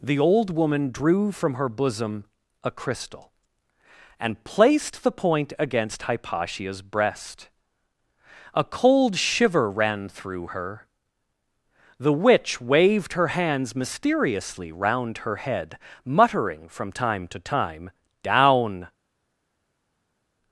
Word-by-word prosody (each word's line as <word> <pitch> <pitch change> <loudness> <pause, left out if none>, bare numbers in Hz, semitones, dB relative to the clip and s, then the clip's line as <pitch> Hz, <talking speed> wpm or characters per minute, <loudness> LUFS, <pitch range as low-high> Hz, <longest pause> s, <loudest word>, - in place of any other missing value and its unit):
The 145 +3 0
old 195 +8 +4
woman 150 -4 0
drew 170 - +1
from 165 -5 -2
her 135 0 -2
bosom 110 -4 -4 0.4
a - - -3
crystal, - - -9 0.9
and 115 -3 -5
placed 265 +9 +3
the 250 - +3
point 155 - -1
against 115 -8 -2
Hypatia's 95 -4 -5
breast. 105 +2 -4 1.1
A - - +3
cold 255 -4 +4
shiver 235 - +3
ran 105 -1 -1
through 90 -2 -10
her... 95 +4 -9 1.2
The 150 +1 +3
witch 170 - +4
waved 175 - +4
her 170 -3 0
hands 140 -8 -1
mysteriously 130 - -2
round 110 +5 -3
her - - -2
head, - - -6 0.3
muttering 140 - +2
from 100 +2 -9
time 110 -8 -3
to - - -13
time, 85 +4 -4 0.3
'Down! 120 -10 +4
130 Hz, 110 wpm, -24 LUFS, 105-170 Hz, 1.2 s, old